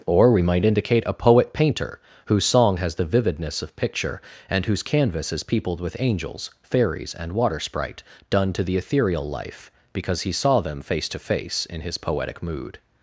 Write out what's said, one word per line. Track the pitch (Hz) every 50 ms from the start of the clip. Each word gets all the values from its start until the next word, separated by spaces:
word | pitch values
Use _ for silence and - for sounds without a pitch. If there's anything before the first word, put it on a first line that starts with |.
| -
Or | - 87 90 110 127
we | 117 95
might | 85 87 87 90 90
indicate | 110 107 104 - - 120 117 -
a | - 95
poet | - - 120 117 123 - - -
painter, | - 156 151 120 - - - - _ _ _ - - _
whose | - 107 101 -
song | - - 123 120 104 95
has | 87 92 85 82
the | - 90
vividness | 80 92 123 113 95 78 76 82 73 - - -
of | - _
picture, | - - - - - - 73 - - - - - - - -
and | - 95 90
whose | 107 104 90 -
canvas | - - 147 143 113 82 80 76 - 82
is | 78 -
peopled | - 120 110 - 92 87 82
with | 87 82 - -
angels, | 123 131 107 85 80 64 58 - - - _ _
fairies, | _ _ - 127 117 90 78 - - - -
and | - 85 82 87
water | 110 120 107 82 73
sprite, | - - - 78 69 - - - _ _ - - _ _
done | - 98 98 95 90
to | - 95
the | 87 92
ethereal | 92 - - - 139 123 95 87 76 71
life, | 76 71 58 50 - - - - - _ _ _ _ _
because | 95 - - 90 82
he | - 95
saw | 90 - - 139 135 113
them | 82 78 76 69
face | 65 - 90 78 - -
to | - 76
face | - - - 71 71 - - - -
in | - - 80
his | 78 85 80
poetic | - - - 80 71 67 - - - -
mood. | 85 80 69 60 - - - _ _ _ _